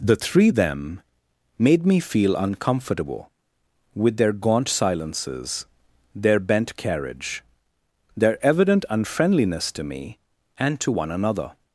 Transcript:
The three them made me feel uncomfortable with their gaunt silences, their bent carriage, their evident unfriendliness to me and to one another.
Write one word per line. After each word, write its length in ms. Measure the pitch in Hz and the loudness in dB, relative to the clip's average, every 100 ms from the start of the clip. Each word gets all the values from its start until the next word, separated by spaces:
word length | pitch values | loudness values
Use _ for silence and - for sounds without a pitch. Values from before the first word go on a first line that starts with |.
The 120 | 101 | 2
three 340 | 110 - 175 220 | 0 2 4 4
them 540 | 117 85 71 73 87 _ _ _ _ _ - | 4 0 -2 -8 -12 _ _ _ _ _ 0
made 280 | 120 170 180 | 4 4 4
me 140 | 185 | 2
feel 340 | - 110 98 | 2 0 2
uncomfortable 960 | 92 98 98 - 127 - 98 73 57 - _ _ _ _ _ _ | 0 -2 -2 -2 -2 -4 -6 -4 -8 -12 _ _ _ _ _ _
with 220 | 104 117 113 | -2 0 2
their 160 | 107 | 0
gaunt 380 | 104 110 113 131 | 2 0 0 0
silences, 960 | - 98 87 78 - - 64 62 - - _ _ _ _ 104 | -2 0 -2 -6 -8 -8 -10 -8 -12 -12 _ _ _ _ 0
their 240 | 107 104 | 2 2
bent 380 | 95 107 113 - | 2 0 0 -6
carriage, 680 | 110 80 67 65 - - _ _ _ _ _ _ _ - | -4 -4 -6 -10 -12 -12 _ _ _ _ _ _ _ 2
their 220 | 110 110 | 2 4
evident 440 | 135 160 190 202 - | 2 4 4 2 2
unfriendliness 840 | 110 107 - 170 180 101 80 - | -2 -2 0 2 4 2 -2 -6
to 100 | - | -8
me 380 | 73 67 110 - _ _ _ - | -8 -8 -12 -16 _ _ _ -4
and 220 | 135 151 | -4 -2
to 140 | - | -2
one 200 | 113 78 | -2 -2
another. 460 | 87 107 95 67 - _ | -2 -2 -2 -8 -14 _